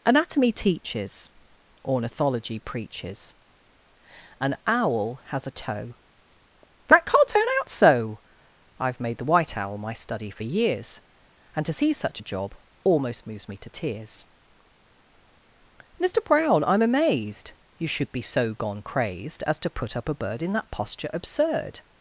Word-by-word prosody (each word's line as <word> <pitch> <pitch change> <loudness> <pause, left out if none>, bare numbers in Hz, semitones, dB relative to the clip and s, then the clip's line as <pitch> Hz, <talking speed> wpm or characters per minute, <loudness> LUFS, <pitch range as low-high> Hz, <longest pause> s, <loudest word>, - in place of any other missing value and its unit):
Anatomy 275 0 +4
teaches, 155 - -1 0.6
Ornithology 120 -2 -2
preaches 110 -1 -6 1.0
An 135 +1 -1
owl 215 - 0
has 135 -2 -4
a 135 - -7
toe 105 -3 -6 1.0
That 325 +1 +9
can't 290 - +6
turn 425 +1 +3
out - - -5
so! 110 -5 +5 0.6
I've 130 -1 -3
made 115 -1 -5
the - - -7
white 165 -1 +3
owl 100 -1 -5
my 110 +2 -7
study 110 -2 -2
for 110 - -11
years, 205 - +1 0.5
And 155 -1 +1
to 165 - +1
see 300 - +3
such 115 - -1
a - - -13
job 100 -1 -6 0.3
almost 140 - +1
moves 105 -3 -11
me 100 - -11
to - - -13
tears! 110 0 0 1.7
Mister 370 +5 +3
Brown, 300 - +4
I'm 195 +5 +4
amazed 225 - +1 0.3
You 165 - -3
should 145 -2 -1
be 125 - -5
so 115 -1 +2
gone 105 -1 -6
crazed 110 - 0
As 155 0 +1
to 175 - -2
put 120 -5 -4
up 120 - -6
a 155 - -1
bird 115 +2 -6
In 180 +4 -3
that 220 -1 -3
posture - - -6
absurd! 315 +1 -1
130 Hz, 145 wpm, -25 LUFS, -, 1.7 s, That